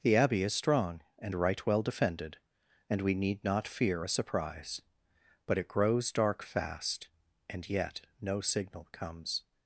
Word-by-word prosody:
The 115 -4 +6
abbey 115 -5 +6
is 100 +2 +1
strong, 105 - +2 0.2
and 100 -4 -5
right 90 +4 +1
well 105 0 +4
defended, 85 -10 -1 0.5
and 100 -2 +1
we 95 0 +3
need 100 +1 -1
not 105 +1 +1
fear 85 -3 0
a - - -5
surprise. - - -2 0.6
But - - +2
it - - -2
grows 115 +4 +3
dark 105 -3 +2
fast, - - -3 0.4
and 90 -4 -8
yet 95 -3 -2 0.2
no 100 +1 -2
signal 100 0 -1
comes." 80 -6 -4
100 Hz, 155 wpm, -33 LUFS, 90-110 Hz, 0.6 s, The